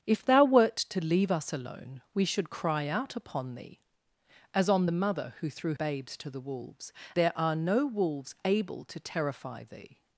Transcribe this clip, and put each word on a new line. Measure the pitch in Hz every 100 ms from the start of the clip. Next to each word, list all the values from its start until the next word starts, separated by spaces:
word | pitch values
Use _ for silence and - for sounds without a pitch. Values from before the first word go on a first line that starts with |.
| -
If | 214
thou | - 262
wert | 285 254 220 -
to | - 190
leave | 160 175 196
us | 165 -
alone, | 139 123 - - 131 _
we | 196
should | 190 - 165
cry | - 170 151 143
out | 180 262
upon | - - 143 127
thee | 120 - - _ _ _ _ _ - _
as | 190 190
on | 190
the | 180
mother | 170 202 175 123 -
who | 156
threw | - 170
babes | 147 151 139 127 -
to | 147
the | 135
wolves | 135 131 117 - - - -
there | - 170 -
are | 160
no | 160 165 220
wolves | 285 208 175 143 131 -
able | 190 208 185 123
to | 120 165
terrify | - 170 147 131 131 117
thee. | 117 104 - - _